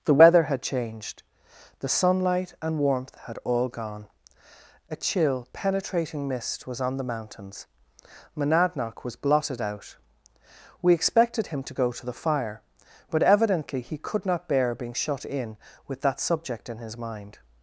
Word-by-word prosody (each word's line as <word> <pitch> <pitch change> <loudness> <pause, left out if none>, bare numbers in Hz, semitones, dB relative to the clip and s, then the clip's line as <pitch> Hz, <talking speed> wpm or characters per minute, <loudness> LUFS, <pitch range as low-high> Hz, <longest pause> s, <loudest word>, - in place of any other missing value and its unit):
The 150 +1 +9
weather 165 0 +11
had 140 -4 -2
changed: 115 -5 -5 0.6
the 135 - -4
sunlight 180 +2 +2
and 160 -1 -2
warmth 135 -2 0
had 115 - -10
all 125 +1 0
gone; 105 -3 -8 0.8
a - - -5
chill, 135 -8 0
penetrating 170 -7 -2
mist 130 0 -4
was 125 - -6
on 130 +1 -2
the 130 -2 -4
mountains; 110 -4 -9 0.7
Monadnock 150 -5 +1
was 120 -2 -7
blotted 145 -3 +1
out. 105 -1 -6 0.8
We 175 0 +6
expected 230 +5 +3
him 140 -4 -5
to 135 - -5
go 125 -1 +3
to 120 - -10
the 125 -1 -7
fire, 125 -9 -1 0.5
but 155 - +2
evidently 195 - +4
he 150 +5 -7
could 210 +8 -4
not 180 -3 -1
bear 130 -4 +2
being 120 0 -8
shut 140 +1 -2
in 120 -6 -5 0.3
with 135 -1 -6
that 140 -2 +1
subject 135 -10 -2
in 115 - -7
his 115 0 -10
mind. 110 -3 -9
135 Hz, 155 wpm, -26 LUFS, 120-160 Hz, 0.8 s, weather